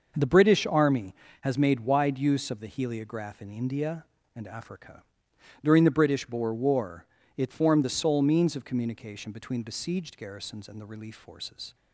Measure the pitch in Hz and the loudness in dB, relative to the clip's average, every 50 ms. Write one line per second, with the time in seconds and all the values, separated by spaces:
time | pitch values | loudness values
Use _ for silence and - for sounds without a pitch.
0 | _ _ _ 147 143 123 156 185 196 214 202 - - - 170 151 151 143 139 123 | _ _ _ -2 0 6 6 8 8 8 6 4 2 0 2 4 4 4 2 0
1 | 101 92 - _ - - - _ - 135 123 135 143 139 139 120 110 120 139 143 | -2 -8 -14 _ -20 -20 -20 _ -6 -4 0 2 2 2 2 0 0 0 2 2
2 | 143 143 135 127 139 147 143 135 - - 127 104 110 104 - - 127 120 117 110 | 2 0 -2 0 0 0 0 0 -2 -8 -10 -10 -10 -12 -8 -6 -6 -4 -4 -8
3 | 110 107 - 110 104 104 101 _ 101 98 101 110 123 131 135 143 147 156 165 160 | -8 -10 -10 -10 -10 -12 -14 _ -16 -14 -8 -6 -6 -4 -4 -4 -4 -4 -6 -8
4 | - _ _ _ _ _ _ 117 107 95 98 113 - - 95 - - - - - | -12 _ _ _ _ _ _ -14 -14 -12 -12 -14 -14 -14 -20 -20 -20 -20 -20 -20
5 | _ _ _ _ _ _ _ _ _ - - _ - 147 156 160 165 160 131 156 | _ _ _ _ _ _ _ _ _ -20 -20 _ 2 4 6 8 6 6 6 4
6 | 156 143 139 127 - - 123 120 117 113 113 113 127 139 139 131 107 90 85 90 | 2 2 2 -2 -4 -6 -6 -4 -4 -4 -4 -2 0 0 2 0 -2 -4 -12 -16
7 | _ _ _ _ _ _ _ - 131 - - - 160 160 156 151 135 127 - - | _ _ _ _ _ _ _ -6 -6 -6 -2 2 4 4 6 4 4 2 -2 -2
8 | - 160 147 147 139 143 156 170 175 160 - 135 - - 127 123 117 117 110 - | 0 0 2 2 2 4 4 4 2 2 0 -4 -8 -4 -4 -4 -4 -4 -6 -8
9 | - 110 101 101 - 107 101 - - - 131 120 110 117 - - - 170 175 190 | -12 -14 -14 -12 -12 -12 -12 -12 -8 -6 -6 -6 -6 -8 -10 -8 -6 -4 -4 -4
10 | 165 151 - _ 110 101 98 101 - - - 107 101 - 101 107 107 101 110 107 | -6 -10 -16 _ -14 -14 -12 -12 -12 -12 -12 -14 -14 -14 -14 -14 -14 -14 -14 -14
11 | 110 110 107 - - - 82 - - - - - - - _ _ _ _ | -14 -16 -16 -18 -20 -20 -18 -16 -16 -18 -14 -16 -16 -16 _ _ _ _